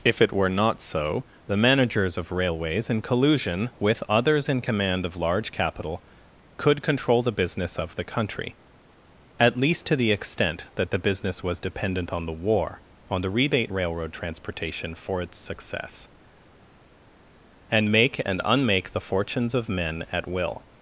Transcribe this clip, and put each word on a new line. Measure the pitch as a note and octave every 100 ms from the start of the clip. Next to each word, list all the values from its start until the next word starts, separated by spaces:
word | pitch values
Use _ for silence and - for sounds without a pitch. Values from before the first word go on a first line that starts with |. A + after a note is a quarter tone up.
If | A#2+ -
it | G#2+
were | G2 F#2+
not | F#2 A2 -
so, | - - D2+ G#2 - - -
the | G2+
managers | A#2+ C3+ B2 A2 F#2+ F2+
of | E2+
railways | F2+ F2+ E2 E2 F2 A#2
in | A2
collusion | - B2 C#3 D3+ G2+ F2 A#2+ -
with | G2+ A2+ -
others | G#2+ C3 D3+ C#3+
in | C3
command | A#2+ G#2 G2 F#2
of | F2+ F2
large | E2 F#2+ A2
capital | - E2+ - D#2 E2 - - - - - -
could | D3 C#3+
control | D3 C#3 - A#2+
the | B2
business | G2+ F2+ - F2 -
of | D#2+
the | -
country, | F2 - G#2+ - - - - - - - - - - -
at | A#2+ A#2+
least | C#3+ E3+ -
to |
the | C#3+ A2+
extent | G#2 - - F2+ D#2 -
that | - F#2
the | G2
business | G2+ F#2+ G2 -
was | F#2 F2
dependent | F#2 - F#2+ F#2 F2
on | F2
THE | E2
WAR | D#2+ F#2+ G#2+ D#2+ - - - -
ON | F#2+
THE | F#2+
REBATE | G#2+ C#3 C#3 -
railroad | F#2+ F2 E2 D#2+
transportation | - F2 D#2+ - - E2 - E2
for | D#2+ - F#2
its | F2 -
success, | - - - - - - - - - - - - - - - - - - - - - - -
and | A2 G#2+
make | A2 B2+ -
and | - F#2
unmake | - B2+ B2+ F#2+ -
the | G2+
fortunes | - F#2+ G2+ C3+ A#2+
of | B2+ A2+
men | F#2 E2 D#2+ -
at | F2 E2
will. | F#2 F2 - - -